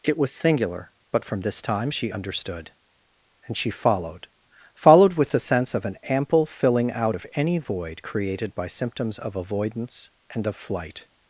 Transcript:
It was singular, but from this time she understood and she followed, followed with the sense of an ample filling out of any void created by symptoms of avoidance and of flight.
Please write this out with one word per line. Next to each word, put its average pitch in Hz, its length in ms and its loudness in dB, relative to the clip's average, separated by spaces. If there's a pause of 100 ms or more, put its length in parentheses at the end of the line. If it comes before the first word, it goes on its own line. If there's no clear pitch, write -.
It 156 140 0
was 143 160 0
singular, 110 580 0 (200)
but 117 120 0
from 101 180 -6
this 98 200 0
time 117 300 -2
she 117 200 -4
understood 92 600 -8 (760)
and 113 100 -6
she - 140 -4
followed, 90 560 0 (480)
followed 175 400 8
with 151 160 2
the 131 80 2
sense 127 360 0
of 110 100 -4
an 95 180 -6
ample 143 420 2
filling 120 460 2
out 113 260 -2
of - 200 -8
any 165 240 0
void 87 440 -6
created 98 520 -4
by 90 120 -6
symptoms 113 520 -4
of 101 180 -8
avoidance 104 760 -4 (240)
and 107 120 -2
of 107 100 -2
flight. 85 500 -8 (240)